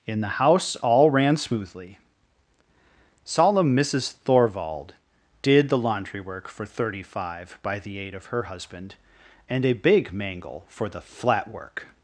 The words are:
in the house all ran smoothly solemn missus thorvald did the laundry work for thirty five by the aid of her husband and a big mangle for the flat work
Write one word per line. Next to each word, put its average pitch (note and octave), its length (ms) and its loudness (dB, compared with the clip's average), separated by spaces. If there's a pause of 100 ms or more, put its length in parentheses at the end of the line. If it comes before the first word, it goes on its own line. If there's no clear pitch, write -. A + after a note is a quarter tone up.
in G#2+ 140 -4
the G2+ 180 -6
house D#3+ 380 4
all C3 340 6
ran C#3 260 2
smoothly F#2+ 600 -8 (1200)
solemn F3 520 4
missus C#3 400 -2 (100)
thorvald F#2+ 680 2 (500)
did C#3 260 4
the C3+ 80 2
laundry G#2+ 420 -4
work F#2+ 280 -12
for - 180 -10
thirty G2+ 380 -6
five F2 580 -10
by G2+ 160 -4
the G2 220 -12
aid G2 160 -10
of F#2 100 -14
her A#2+ 180 -4
husband F#2 520 -14 (540)
and B2+ 140 -2
a B2+ 100 2
big D#3 380 2
mangle F2+ 560 -8
for A2 200 -6
the F2+ 140 -10
flat A2+ 460 -2
work - 420 -14 (140)